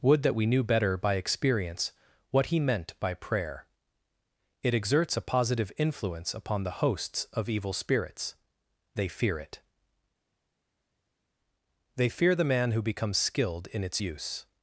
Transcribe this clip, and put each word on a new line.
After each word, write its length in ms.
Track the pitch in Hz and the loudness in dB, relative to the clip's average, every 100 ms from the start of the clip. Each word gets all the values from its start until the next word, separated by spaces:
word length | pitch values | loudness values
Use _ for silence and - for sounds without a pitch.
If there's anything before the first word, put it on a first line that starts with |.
Would 200 | 127 151 | 6 4
that 120 | 135 | 4
we 120 | 110 110 | 4 4
knew 160 | 127 | 4
better 340 | 113 113 104 92 | 4 4 4 2
by 160 | 104 | 2
experience 760 | 98 - - 139 113 87 85 - _ _ _ _ | 0 -2 0 2 2 -2 -4 -8 _ _ _ _
what 160 | 135 131 | 0 2
He 120 | 165 | 0
meant 340 | 143 107 85 - | 2 0 -4 -4
by 140 | 95 | -4
prayer. 540 | 90 - 107 82 69 - _ _ _ _ _ _ _ _ _ | -4 -2 -2 -2 -8 -16 _ _ _ _ _ _ _ _ _
It 100 | 123 | 0
exerts 420 | 117 101 147 170 | 0 2 2 2
a 60 | - | -4
positive 500 | - 127 120 120 101 - | 0 0 2 0 -2 0
influence 560 | 156 - 98 82 87 | -2 0 -4 -4 -6
upon 300 | 107 - 104 | -8 -4 -2
the 140 | 92 - | -2 0
hosts 480 | 147 101 - - - | 0 0 -6 -8 -6
of 160 | - 107 | -6 -2
evil 240 | 107 98 | -2 -2
spirits. 600 | 95 - 127 82 - - - _ _ _ _ _ | -6 -2 -2 -2 -10 -12 -12 _ _ _ _ _
They 120 | - 95 | -6 -6
fear 300 | - 113 80 | 0 -2 -2
it. 240 | 76 - _ _ _ _ _ _ _ _ _ _ _ _ _ _ _ _ _ _ _ _ _ _ _ - | -8 -16 _ _ _ _ _ _ _ _ _ _ _ _ _ _ _ _ _ _ _ _ _ _ _ 0
They 120 | 123 | 0
fear 260 | - 175 | 4 2
the 100 | 175 | 4
man 280 | 151 127 123 | 2 2 2
who 100 | 113 | 2
becomes 340 | 107 104 110 95 | 0 -2 -2 0
skilled 500 | - - 107 85 92 | -2 0 -2 -2 -6
in 140 | 110 | -4
its 180 | 92 - | -4 -2
use. 480 | 98 76 - - - _ | -4 -6 -10 -12 -16 _